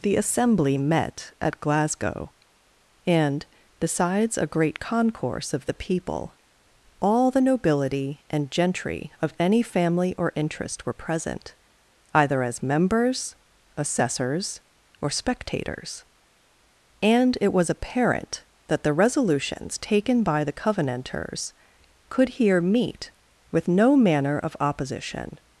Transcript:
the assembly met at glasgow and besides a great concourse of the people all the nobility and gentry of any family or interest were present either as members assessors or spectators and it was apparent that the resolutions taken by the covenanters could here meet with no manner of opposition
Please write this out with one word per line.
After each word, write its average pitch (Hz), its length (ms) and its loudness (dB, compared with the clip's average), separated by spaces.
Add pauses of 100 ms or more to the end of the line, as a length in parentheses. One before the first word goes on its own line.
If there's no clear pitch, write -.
the 202 140 2
assembly 208 640 2
met 143 600 -2
at - 200 -2
glasgow - 720 -2 (720)
and 156 400 2 (340)
besides 190 560 0
a - 120 -2
great 160 320 0
concourse 226 760 -2
of 139 140 -4
the 147 80 -4
people - 580 -6 (680)
all 233 300 4
the 262 120 2
nobility 143 840 0
and 147 220 -2
gentry - 600 -2 (100)
of 156 180 -2
any 196 220 4
family 180 560 0
or 175 180 -2
interest - 520 -6
were 120 60 -4
present - 600 -8 (640)
either 143 260 4
as 120 220 -4
members 190 720 0 (420)
assessors 143 840 -2 (420)
or 143 80 -2
spectators - 920 -6 (1000)
and 247 360 4
it 196 140 2
was 180 160 4
apparent - 720 -2 (260)
that 151 140 0
the 151 100 2
resolutions 190 840 0
taken 220 460 2
by 151 200 2
the 147 100 -4
covenanters 135 1000 -4 (560)
could 254 200 2
here 196 320 4
meet 196 500 0 (400)
with 165 160 0
no 214 280 6
manner 151 440 4
of - 200 -6
opposition - 800 -6 (220)